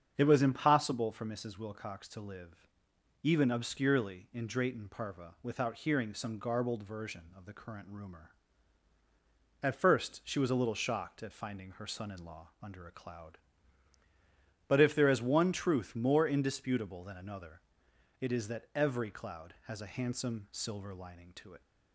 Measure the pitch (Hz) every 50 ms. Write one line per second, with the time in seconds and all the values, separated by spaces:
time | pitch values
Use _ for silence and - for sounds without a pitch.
0 | _ _ _ - 143 147 151 131 139 135 131 - - 147 147 147 - - 139 117
1 | 117 110 - - 117 110 107 - - 113 101 104 110 107 101 - - 107 98 98
2 | - - - 113 104 101 98 92 87 85 82 _ _ _ _ _ _ _ _ _
3 | _ _ _ _ - 147 165 151 143 123 120 120 120 - - - 135 135 139 131
4 | 110 98 95 90 - _ - 120 117 104 101 127 123 127 127 117 104 101 - -
5 | 113 101 95 90 85 82 87 _ - 120 120 - 127 117 110 - - 156 151 135
6 | 117 107 104 - - 117 110 101 - 120 117 120 123 123 120 107 107 98 110 107
7 | 110 107 - 87 82 82 92 98 90 101 101 - - - 110 101 95 92 101 101
8 | 104 95 87 82 78 - _ _ _ _ _ _ _ _ _ _ _ _ _ _
9 | _ _ _ _ _ _ _ _ _ _ _ _ - 135 123 - - 185 160 117
10 | - - - - _ - - 147 135 120 127 123 127 117 107 - - - 117 101
11 | 87 87 _ - 117 101 - - - 104 104 95 95 95 92 - 107 98 - -
12 | 110 104 98 90 85 82 80 80 82 - _ _ - 104 95 92 87 85 _ -
13 | - 87 85 85 82 80 - _ _ _ _ _ _ _ _ _ _ _ _ _
14 | _ _ _ _ _ _ _ _ _ _ _ _ _ _ 139 139 151 143 - 151
15 | 147 139 135 113 117 123 139 160 175 185 175 - - 185 160 123 95 - - 117
16 | 117 131 143 151 160 143 143 143 135 135 131 - - 127 127 123 107 85 95 87
17 | 90 98 98 90 92 101 101 95 87 80 80 82 _ _ _ _ _ _ _ _
18 | _ _ _ _ 131 123 123 120 107 104 117 113 - _ _ 147 147 147 123 120
19 | 117 104 - - - 104 87 82 80 85 - - _ - 113 98 104 98 - -
20 | 127 123 120 - - 123 117 107 98 - - - - 120 104 104 95 101 95 90
21 | 90 90 87 87 87 87 87 - - 95 85 - _ _ _ _ _ _